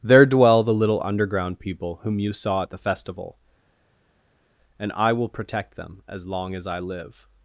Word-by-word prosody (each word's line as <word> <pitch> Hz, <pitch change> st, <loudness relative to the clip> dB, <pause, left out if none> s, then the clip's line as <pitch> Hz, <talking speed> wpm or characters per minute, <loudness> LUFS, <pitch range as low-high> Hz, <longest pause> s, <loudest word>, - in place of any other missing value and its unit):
There 130 Hz, +4 st, +10 dB
dwell 120 Hz, -4 st, +6 dB
the 115 Hz, 0 st, +1 dB
little 110 Hz, 0 st, +2 dB
underground 100 Hz, -3 st, -2 dB
people 85 Hz, -4 st, -9 dB
whom 105 Hz, -1 st, -3 dB
you 105 Hz, 0 st, -3 dB
saw 100 Hz, -2 st, -2 dB
at 90 Hz, -, -6 dB
the -, -, -14 dB
festival, -, -, -7 dB, 1.4 s
and 105 Hz, -1 st, -6 dB
I 110 Hz, +2 st, +2 dB
will 120 Hz, -1 st, -3 dB
protect -, -, -8 dB
them 95 Hz, +4 st, -16 dB
as 95 Hz, -2 st, -13 dB
long 95 Hz, 0 st, -7 dB
as 90 Hz, 0 st, -10 dB
I 90 Hz, -1 st, -5 dB
live!" 90 Hz, -1 st, -11 dB
100 Hz, 175 wpm, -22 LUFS, 95-110 Hz, 1.4 s, There